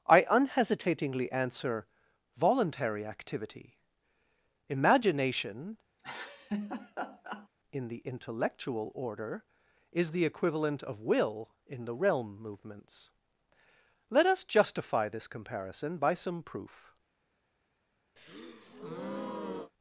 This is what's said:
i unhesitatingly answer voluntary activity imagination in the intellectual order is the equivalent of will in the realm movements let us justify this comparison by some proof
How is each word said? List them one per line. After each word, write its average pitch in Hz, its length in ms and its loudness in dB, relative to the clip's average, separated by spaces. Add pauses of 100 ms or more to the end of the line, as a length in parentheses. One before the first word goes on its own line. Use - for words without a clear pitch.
i 170 220 10
unhesitatingly 165 1000 2
answer 127 560 -2 (500)
voluntary 135 680 2
activity - 720 -10 (920)
imagination 147 1080 2 (1900)
in 127 180 -4
the 117 160 -8
intellectual 120 920 -4
order 117 480 -6 (480)
is 170 200 0
the 170 140 2
equivalent 151 580 0
of 107 180 -8
will 113 500 0 (160)
in 120 180 -8
the 117 100 -4
realm 127 460 2
movements 104 680 -14 (1000)
let 285 160 6
us 370 180 2
justify 135 680 2
this 110 180 -8
comparison 110 680 -8
by 156 160 4
some 175 300 -6
proof - 520 -12 (2750)